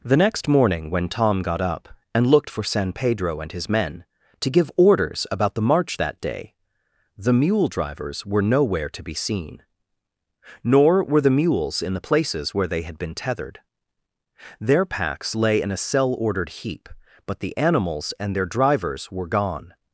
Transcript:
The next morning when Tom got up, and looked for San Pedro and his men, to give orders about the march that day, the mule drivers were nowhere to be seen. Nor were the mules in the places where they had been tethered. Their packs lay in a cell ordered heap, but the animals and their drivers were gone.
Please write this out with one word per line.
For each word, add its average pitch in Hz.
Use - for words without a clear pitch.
The 127
next 202
morning 98
when 87
Tom 104
got 85
up, 87
and 123
looked 143
for -
San 95
Pedro 95
and 82
his 87
men, 90
to -
give 147
orders 180
about 101
the 110
march 160
that 78
day, -
the 107
mule 165
drivers 73
were 101
nowhere 101
to -
be 80
seen. -
Nor 147
were 143
the 135
mules 131
in 92
the 92
places 147
where 95
they 85
had 80
been 80
tethered. -
Their 143
packs -
lay 110
in 95
a 95
cell 135
ordered 95
heap, -
but -
the -
animals 104
and 101
their 95
drivers 104
were 92
gone. 87